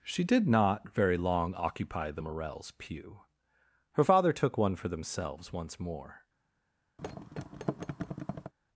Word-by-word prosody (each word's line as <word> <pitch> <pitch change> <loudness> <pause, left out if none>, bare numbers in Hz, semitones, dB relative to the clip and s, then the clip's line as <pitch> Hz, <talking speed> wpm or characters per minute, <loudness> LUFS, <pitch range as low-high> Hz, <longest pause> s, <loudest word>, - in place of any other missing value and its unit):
She 180 - -1
did 220 +3 +4
not 105 -2 +4
very 90 -4 +3
long 90 0 0
occupy 75 -3 -4
the 80 +2 -9
Morels' 80 -1 -8
pew. - - -13 0.7
Her 150 - +5
father 185 0 +7
took 145 -3 0
one 100 -4 +2
for 85 - -5
themselves 85 -3 -7
once 85 -2 -8
more. 85 -6 -10
90 Hz, 115 wpm, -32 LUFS, 80-135 Hz, 0.7 s, father